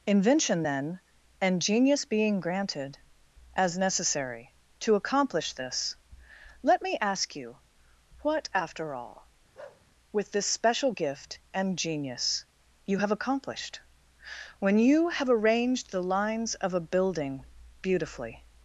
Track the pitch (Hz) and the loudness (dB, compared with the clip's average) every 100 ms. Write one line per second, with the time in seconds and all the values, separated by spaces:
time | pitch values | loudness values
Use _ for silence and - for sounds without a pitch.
0 | - 202 196 311 - 180 156 139 147 180 | 4 4 6 4 4 2 2 -2 -4 -8
1 | _ _ _ _ 190 180 180 220 269 285 | _ _ _ _ 0 2 2 4 4 2
2 | - 214 214 202 165 185 196 147 135 - | 0 0 2 0 -2 -2 -4 -6 -10 -12
3 | _ _ _ - - - 185 175 190 185 | _ _ _ -20 -8 0 0 2 0 0
4 | 175 147 127 117 120 _ _ _ - 208 | -2 -2 -4 -10 -16 _ _ _ 0 2
5 | - 269 277 165 - - 127 - - - | 2 0 2 -2 -4 -8 -8 -6 -6 -10
6 | _ - - - - - 269 359 381 339 | _ -20 -20 -20 -20 -4 2 2 2 -2
7 | 208 190 - 147 120 123 _ _ _ _ | -2 -2 -6 -8 -14 -16 _ _ _ _
8 | _ - 294 311 - 190 165 - 160 131 | _ -6 -2 -2 -2 -4 -4 -8 -8 -8
9 | 117 - _ _ _ - - _ _ _ | -12 -16 _ _ _ -20 -20 _ _ _
10 | _ 208 190 202 196 - 226 240 269 214 | _ -4 -2 -4 -2 2 2 2 -2 0
11 | 151 139 - - _ 190 190 170 165 156 | -4 -4 -14 -18 _ -4 -2 -2 -4 -4
12 | 139 120 - - - _ _ _ - 190 | -6 -4 -4 -4 -10 _ _ _ -4 0
13 | 202 208 247 269 - 113 - - _ _ | 0 0 0 -2 -4 -10 -10 -14 _ _
14 | _ _ - - - - 196 208 240 302 | _ _ -18 -16 -18 -2 2 6 6 6
15 | 339 - 262 233 214 233 247 254 - 185 | 4 0 2 4 4 4 2 -2 -2 -4
16 | 180 190 208 220 220 - 190 180 165 185 | 0 0 0 -2 -4 -4 -2 -2 0 2
17 | 190 160 139 135 - - - - 190 180 | 2 0 -4 -6 -12 -20 -20 -8 -2 0
18 | 156 - 117 117 - - | -2 -8 -12 -12 -20 -20